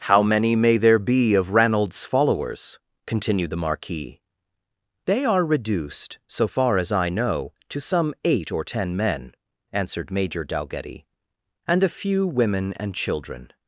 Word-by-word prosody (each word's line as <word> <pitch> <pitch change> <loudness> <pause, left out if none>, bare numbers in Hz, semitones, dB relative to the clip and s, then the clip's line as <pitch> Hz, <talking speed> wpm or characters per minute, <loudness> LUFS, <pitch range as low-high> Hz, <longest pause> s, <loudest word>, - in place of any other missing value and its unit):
"How 100 +1 +7
many 110 +2 +3
may 115 0 +5
there 115 +1 +7
be 120 0 +3
of 95 -1 +1
Ranald's 110 -3 +3
followers?" - - 0 0.3
continued 105 -6 -1
the 80 - -6
Marquis. 80 -4 -5 0.9
"They 220 +9 +1
are 190 -7 +3
reduced, 110 - -2
so - - 0
far 125 -7 +1
as 90 +3 0
I 90 -3 +1
know, 115 +8 -2 0.2
to 145 - -5
some 155 0 +1
eight - - 0
or - - -2
ten 90 -2 -4
men," 80 -12 -2 0.4
answered - - -2
Major 95 -3 -2
Dalgetty, - - -7 0.6
"and 175 +2 +3
a 190 - +5
few 195 +1 -1
women 100 - 0
and 100 -2 -6
children." - - -5
105 Hz, 150 wpm, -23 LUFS, 95-125 Hz, 0.9 s, How